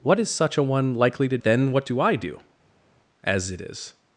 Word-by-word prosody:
What 185 Hz, -, +3 dB
is 225 Hz, -, -1 dB
such 160 Hz, 0 st, 0 dB
a 145 Hz, -, +4 dB
one 135 Hz, -2 st, 0 dB
likely 125 Hz, +3 st, +2 dB
to 130 Hz, -, -1 dB
then 125 Hz, +5 st, +3 dB
what 135 Hz, +1 st, 0 dB
do 125 Hz, -2 st, -3 dB
I -, -, +3 dB
do, -, -, -8 dB, 0.8 s
as 95 Hz, 0 st, -1 dB
it 90 Hz, -, -11 dB
is? -, -, -12 dB
130 Hz, 215 wpm, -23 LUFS, 120-140 Hz, 0.8 s, a